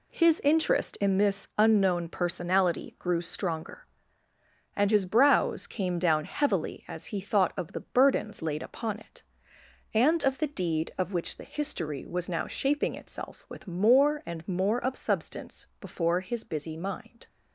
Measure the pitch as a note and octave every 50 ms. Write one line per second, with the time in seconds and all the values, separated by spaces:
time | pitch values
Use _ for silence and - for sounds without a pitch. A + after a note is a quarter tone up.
0 | _ _ - - E4 E4+ D4+ - - C#4+ D#4 D#4+ - - - - - - - -
1 | G3+ G3 F#3+ F#3+ G#3 G3+ G3 - - _ _ - G#3+ A3+ A3 G3+ G3 F#3+ F3+ F3
2 | E3+ E3+ - - F3 E3+ - - F3 F3 F#3 G3 F#3 F3 E3 C#3 - - _ _
3 | - F3+ F3 E3+ E3+ - - - G#3 F3 E3 D#3+ D#3+ - - - - _ _ _
4 | _ _ _ _ _ _ _ _ _ _ _ _ _ _ _ - G3+ G3 A3 G#3
5 | F#3+ F3+ - A3+ C4+ C#4+ A3+ F3 D#3 - - G3 - - - - F#3+ F3+ F3+ E3+
6 | F3 E3+ D#3 D#3 D#3 - - - D4 A#3+ G#3+ E3 D3 - - - _ - D#3 E3
7 | - - - G3 - - - G3+ F#3 - - - F3 E3 - E3+ - _ _ B3
8 | C4 C#4 - D#3+ - - - - D#3 D#3+ D3 D3+ - - - - - A3+ G3+ G#3
9 | - _ _ - _ _ _ _ _ _ _ - - - _ _ _ _ - A3
10 | - D#4 E4+ E4 - - - - D#4 D4 - - F3+ E3+ D#3+ D#3 E3 - - -
11 | F3+ E3+ G3+ F3 E3+ - - - - - - - D4 - - - D#3+ C#3+ D3 C3
12 | - - E3+ F3+ F3 - F3 D#3 C#3+ - - - - C4+ D4 C#4+ - E3 - -
13 | - - - - - - - - - _ - - - - E3+ F3+ G3 A3 B3 C4+
14 | C#4+ D4 D4+ D4 - F3 E3+ D#3+ D#3+ - F3+ F3+ F#3+ G3+ A3+ A#3+ - C4 B3+ -
15 | - - G3+ E3+ - - - - - - - - - _ _ _ - F3+ - -
16 | E3 E3 E3+ F#3 F#3 - B3 A3 A3+ _ D#3+ D3+ - D#3+ D#3 D#3+ F3 G3 F3+ -
17 | - - _ - - _ _ _ _ _